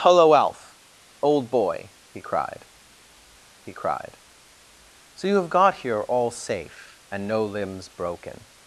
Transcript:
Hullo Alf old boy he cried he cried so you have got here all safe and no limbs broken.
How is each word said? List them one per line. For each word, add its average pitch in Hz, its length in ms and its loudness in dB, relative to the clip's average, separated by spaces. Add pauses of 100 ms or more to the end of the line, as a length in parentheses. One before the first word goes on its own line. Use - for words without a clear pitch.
Hullo 175 320 8
Alf - 420 -2 (440)
old 139 300 0
boy 101 400 -2 (200)
he 95 100 -14
cried - 440 -6 (960)
he 98 100 -16
cried - 440 -8 (960)
so - 140 -8
you 202 80 2
have 180 160 0
got 185 240 4
here 113 340 -4
all 120 220 0
safe - 680 -10 (140)
and 101 160 -6
no 110 180 0
limbs 98 440 -8
broken. - 520 -10 (260)